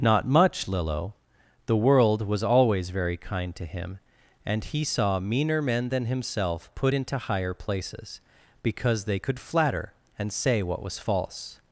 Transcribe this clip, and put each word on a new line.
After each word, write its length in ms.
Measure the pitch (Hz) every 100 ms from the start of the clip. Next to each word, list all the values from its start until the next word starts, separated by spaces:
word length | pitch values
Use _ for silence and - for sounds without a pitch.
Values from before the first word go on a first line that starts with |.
"Not 220 | 113 107
much, 420 | 117 143 185 - -
Lillo. 460 | 95 80 78 90 - _ _ _ _ -
The 100 | 110
world 460 | 120 139 110 107
was 200 | 104 104
always 460 | 107 123 123 98 87
very 280 | 92 90 87
kind 380 | - 95 90
to 100 | -
him, 340 | 85 90 87 92 _ _ _ _
and 200 | - 110
he 200 | - 151
saw 360 | 151 - 101 95
meaner 420 | 98 120 156 156
men 280 | 143 117 123
than 180 | 127 117
himself 640 | 127 - - 92 82 -
put 200 | - 135
into 260 | 135 131 131
higher 340 | - 98 92
places, 680 | 90 - 98 - - 110 - _ _ _ _
because 440 | 117 - 123 113 101
they 120 | 98
could 220 | - 127
flatter 540 | - 165 151 90 - _ _ -
and 160 | 104
say 300 | - 135 113
what 220 | 90 87
was 160 | 95 -
false. 600 | - 98 90 - - - _